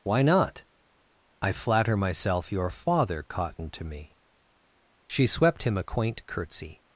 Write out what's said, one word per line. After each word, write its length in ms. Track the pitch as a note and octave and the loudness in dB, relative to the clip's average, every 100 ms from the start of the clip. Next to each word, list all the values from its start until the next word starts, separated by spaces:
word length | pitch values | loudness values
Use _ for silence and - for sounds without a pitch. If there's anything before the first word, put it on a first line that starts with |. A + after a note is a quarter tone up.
"Why 180 | G2+ A#2 | 0 2
not? 420 | C#3 F#3 C3 - _ _ _ _ _ _ _ _ | 4 4 2 -6 _ _ _ _ _ _ _ _
I 100 | F#2+ | -4
flatter 440 | - - A2 A2 | -4 0 4 4
myself 560 | G#2 F#2+ F2+ G#2 F2+ - | 4 0 0 0 0 -2
your 180 | G2 F2+ | -2 -2
father 540 | - - F3 A2 D#2+ | -2 0 2 2 -2
cottoned 500 | - - E2 - D#2+ | -6 -4 -4 -6 -10
to 100 | - | -8
me." 340 | E2 D2 D2+ _ _ _ _ _ _ _ _ _ _ | -10 -10 -14 _ _ _ _ _ _ _ _ _ _
She 200 | - B2 | 0 2
swept 360 | - E3 - | 4 2 2
him 140 | B2 G2 | -2 -2
a 60 | |
quaint 420 | - - A2+ A2 | -2 -2 -2 -4
curtsy. 560 | - - E2+ - D#2+ D#2 _ | -10 -10 -8 -8 -10 -16 _